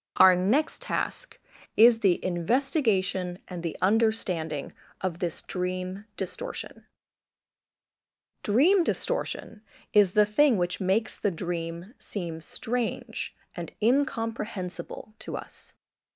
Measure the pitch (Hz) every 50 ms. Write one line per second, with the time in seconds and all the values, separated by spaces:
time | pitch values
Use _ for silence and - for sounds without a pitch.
0 | _ _ _ - 190 185 180 180 180 196 233 302 311 - - - - - 170 -
1 | - - - - - - - _ _ _ - - - _ _ - 226 240 233 -
2 | - 190 175 - - 190 175 175 165 165 226 277 269 - - 311 262 233 202 185
3 | 185 - - 190 180 180 175 - _ - 185 170 160 165 - - 175 196 220 226
4 | 226 220 214 - - - 175 165 156 - 156 143 139 147 - _ - - - _
5 | - 185 165 175 - 170 - - - - - 180 180 180 185 185 180 185 185 202
6 | 214 _ _ - 190 175 - - - - - - - - - - - _ _ _
7 | _ _ _ _ _ _ _ _ _ _ _ _ _ _ _ _ _ _ _ _
8 | _ _ _ _ _ _ _ _ - - 202 240 294 359 403 392 330 - - -
9 | - - 165 - - - - - - 78 - 214 _ _ _ - - _ _ 208
10 | 202 180 - 214 208 214 - - 294 294 233 185 175 175 - - 185 180 190 226
11 | 220 - - - - 202 170 156 180 170 175 170 165 165 165 170 180 202 - _
12 | - - - 202 175 170 160 160 - - - - - 226 240 247 233 190 - -
13 | - - - - - - _ _ _ _ _ - 170 - _ _ 208 226 262 285
14 | 285 277 - 233 226 226 220 - - - - 202 180 180 - - - _ - -
15 | - 214 - _ - - 147 - - - - - - - - _ _ _ _ _
16 | _ _ _